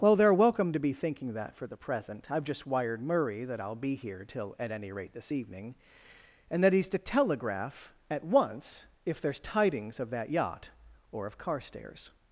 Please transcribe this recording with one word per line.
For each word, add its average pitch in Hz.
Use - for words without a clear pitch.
Well 214
they're 208
welcome 190
to 151
be 139
thinking 135
that 107
for 123
the 110
present. 107
I've 151
just 139
wired 123
Murray 131
that 123
I'll 101
be 135
here 98
till 104
at 117
any 104
rate 98
this 120
evening, 110
and 175
that 190
he's 190
to 185
telegraph 127
at 147
once 160
if 160
there's 143
tidings 143
of 117
that 117
yacht 143
or 104
of 107
Carstairs. -